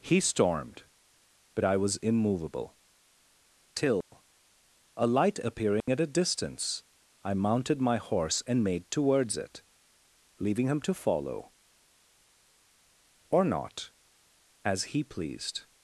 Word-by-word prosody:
He 175 +2 +5
stormed, 85 - +2 0.7
but - - +1
I 95 - +4
was 100 +2 +2
immovable; 105 -8 -1 1.0
till, - - 0 0.7
a 120 - +2
light 155 +12 +4
appearing 110 +1 0
at 130 - +1
a 165 - +3
distance, 165 - 0 0.4
I 100 +1 -3
mounted 120 +9 +1
my 120 -2 +3
horse 80 -5 0
and 120 -2 +3
made 90 -2 -2
towards 135 -6 +3
it, - - -9 0.8
leaving 105 +7 +1
him 150 +2 +1
to 190 - 0
follow 70 - -3 1.8
or - - +6
not, - - -3 0.7
as 95 +7 -1
he 150 - +2
pleased. - - -7
115 Hz, 115 wpm, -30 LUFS, 95-135 Hz, 1.8 s, or